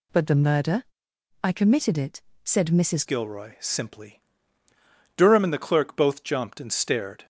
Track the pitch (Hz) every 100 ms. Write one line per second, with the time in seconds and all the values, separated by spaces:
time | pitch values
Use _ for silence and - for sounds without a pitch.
0 | _ 175 156 143 147 147 143 208 - _
1 | _ _ _ _ 190 - 208 285 233 156
2 | 135 - - - - 214 165 175 170 160
3 | - 127 107 104 107 - - - 113 -
4 | 107 _ _ _ _ _ _ _ _ _
5 | _ - 185 220 185 147 - 165 139 -
6 | 143 139 - 135 110 - 120 - - 123
7 | 98 104